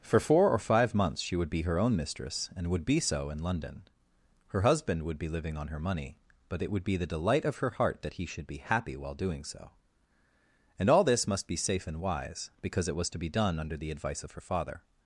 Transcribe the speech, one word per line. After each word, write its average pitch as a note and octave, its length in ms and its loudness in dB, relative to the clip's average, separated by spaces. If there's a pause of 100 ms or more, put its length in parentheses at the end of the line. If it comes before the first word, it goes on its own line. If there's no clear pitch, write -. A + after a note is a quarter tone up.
For - 180 4
four F3 300 6
or A#2 100 4
five A2+ 360 4
months G2 260 2
she - 140 -4
would F2 140 2
be E2 120 0
her E2+ 180 2
own A#2 160 4
mistress, - 600 -4
and F2 120 -4
would F2 160 0
be D3 160 2
so C#2+ 300 -2
in D2+ 140 -6
London. D2+ 400 -4 (640)
Her G2 160 0
husband A2+ 400 2
would D#2 140 -4
be D#2+ 120 -6
living D#2 260 -4
on D2+ 140 -6
her D#2 100 -6
money, D#2 380 -4 (320)
but F2+ 120 -4
it F#2 100 -2
would G2 120 -2
be F#2+ 140 0
the E2+ 100 0
delight F#2+ 380 0
of D3 120 -2
her B2+ 140 -2
heart - 300 0
that D2+ 120 -6
he F2+ 120 -4
should E2 220 -10
be D2 100 -10
happy C#2+ 400 -2
while C#2+ 180 -8
doing D#2 280 -4
so. - 280 -14 (1040)
And F#2+ 120 4
all F3 140 8
this B2 240 4
must G2 200 -2
be F2 80 -2
safe F#2 320 -2
and D#2+ 140 -6
wise, D#2+ 480 -6 (120)
because F#2 260 0
it D#2+ 80 -2
was E2+ 160 -2
to - 80 -8
be E2 100 -2
done F2+ 300 0
under D2+ 180 -4
the D#2 140 -6
advice C#2+ 320 -6
of D2 80 -12
her - 100 -14
father. D2+ 400 -4 (240)